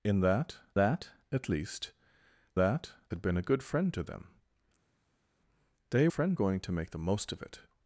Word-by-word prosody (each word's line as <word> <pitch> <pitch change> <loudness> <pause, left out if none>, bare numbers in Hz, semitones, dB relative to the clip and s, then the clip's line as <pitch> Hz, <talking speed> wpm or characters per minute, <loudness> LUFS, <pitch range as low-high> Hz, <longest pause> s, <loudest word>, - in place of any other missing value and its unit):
In 100 -2 +3
that 95 +1 +2 0.2
that, 100 - +3 0.2
at 135 -1 -2
least, 80 -6 -3 0.6
that 95 +1 +2
had 85 - -6
been 90 -3 +1
a 90 - 0
good 135 +7 +2
friend 170 +6 0
to - - -3
them. - - -13 1.6
They 140 +6 +6
friend 170 +2 +2
going 95 - +1
to 95 -2 -6
make 85 +1 -3
the 85 - -9
most 95 +6 -1
of - - -11
it. - - -14
100 Hz, 170 wpm, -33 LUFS, 95-135 Hz, 1.6 s, They